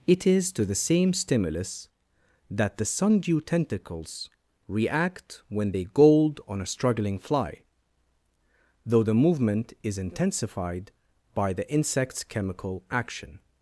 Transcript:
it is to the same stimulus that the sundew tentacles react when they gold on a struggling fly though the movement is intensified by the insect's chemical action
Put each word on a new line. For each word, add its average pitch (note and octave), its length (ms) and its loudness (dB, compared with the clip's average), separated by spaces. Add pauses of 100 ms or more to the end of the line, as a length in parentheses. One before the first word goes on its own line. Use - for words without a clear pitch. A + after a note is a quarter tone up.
it F3+ 180 4
is F#3 280 2
to G#2+ 120 0
the G2 100 -4
same F3 380 2
stimulus F#2+ 760 -2 (640)
that G2+ 280 -2
the G#2+ 80 -2
sundew F#3 540 2
tentacles G2 880 -6 (380)
react B2 840 -4
when G#2 240 -2
they F#2 140 -4
gold D3+ 640 6
on G2+ 140 -4
a F#2 60 -6
struggling G#2+ 500 -2
fly A#2+ 440 -4 (1200)
though A2+ 180 4
the G#2+ 120 2
movement A#2+ 680 2
is G2+ 160 -4
intensified F#2+ 920 -4 (420)
by G2 180 0
the F#2 180 -4
insect's C#3+ 540 -2
chemical F#2+ 680 -6
action A#2 480 -8 (220)